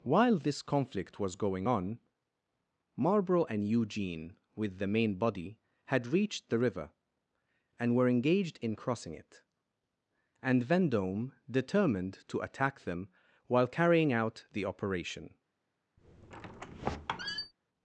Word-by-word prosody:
While 230 0 +6
this 145 -2 -2
conflict 125 - -3
was 95 -3 -3
going 95 0 -1
on, 115 -2 0 1.0
Marlborough 180 -3 +3
and 105 -3 -2
Eugene, 105 -6 -2 0.2
with 105 -3 -5
the 100 - -2
main 110 0 +2
body, 100 -1 -2 0.3
had 130 -3 +1
reached 200 +10 0
the 115 - +2
river, 120 -3 -1 0.9
and 120 0 +2
were 125 0 +5
engaged 155 +8 +2
in 110 -2 -2
crossing - - -5
it; - - -20 1.0
and 125 0 +3
Vendome 120 - +1 0.2
determined 115 - +1
to - - -3
attack 135 0 -2
them 90 +2 -7 0.4
while 125 0 +5
carrying 165 +2 +5
out 115 -1 -1
the - - -3
operation. 95 -5 -5
115 Hz, 115 wpm, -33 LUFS, 100-140 Hz, 1.0 s, While